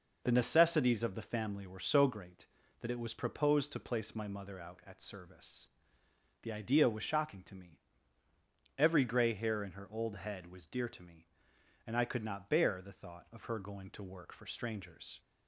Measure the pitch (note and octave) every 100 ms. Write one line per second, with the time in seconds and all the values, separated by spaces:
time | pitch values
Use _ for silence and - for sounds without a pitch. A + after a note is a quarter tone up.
0 | _ _ - A#2+ A#2+ D#3+ E3 D#3+ B2+ A2+
1 | A2+ G2 - A#2 A2 G2 F#2+ F#2 - C#3+
2 | C#3 A2 F2 F2+ - _ _ _ A#2 B2
3 | A#2 - A#2 - D3 D3 C3 A2+ - A#2
4 | G2+ A2 G#2 G2 G2 F#2+ F2 F#2 G2+ F#2+
5 | - G2+ F2+ E2+ - - - _ _ _
6 | _ _ _ _ A#2 G#2+ G2 D3 C3 G#2+
7 | - D#3 D3+ F#2+ - F#2+ F2+ D2+ _ _
8 | _ _ _ _ _ _ _ - D#3+ E3
9 | B2 A#2+ A#2 G2+ A2+ G#2+ G2 F2+ G2 A2
10 | A2+ G2+ G2+ G2 F2 F#2 - B2 A#2+ -
11 | F2 E2 _ _ _ _ _ _ - A#2
12 | A#2+ A#2+ A2 G2+ F#2+ D#3 C3+ F#2 F#2 -
13 | F#2 F2 - - - A2 G2 G2+ F#2+ -
14 | F#2+ F#2+ F2 - G#2 - A#2+ G#2+ F#2 -
15 | - - _ _